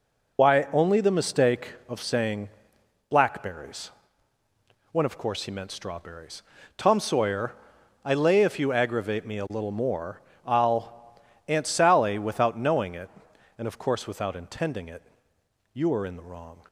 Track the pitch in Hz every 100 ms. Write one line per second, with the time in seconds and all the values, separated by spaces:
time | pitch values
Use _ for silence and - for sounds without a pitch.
0 | _ _ _ - 135 139 - 147 175 208
1 | 196 180 - - 123 123 - - - 120
2 | - 120 113 104 101 - _ _ _ _
3 | _ 143 127 - 101 82 69 - - _
4 | _ _ _ _ _ _ _ _ _ 165
5 | 147 - 117 98 - 98 95 - 98 87
6 | 85 85 80 - _ - - - 190 214
7 | - 127 107 98 117 - - _ _ _
8 | 139 139 160 196 196 - 135 123 120 117
9 | 101 107 113 104 98 107 104 104 127 87
10 | 82 - _ _ 120 120 120 117 - -
11 | - - _ _ - 156 147 - 170 175
12 | 107 104 107 107 120 113 135 160 95 87
13 | 92 - _ _ _ - 113 - - 120
14 | - 98 101 90 87 - 165 110 82 87
15 | _ _ _ _ _ _ _ 123 165 117
16 | 95 87 85 87 82 85 _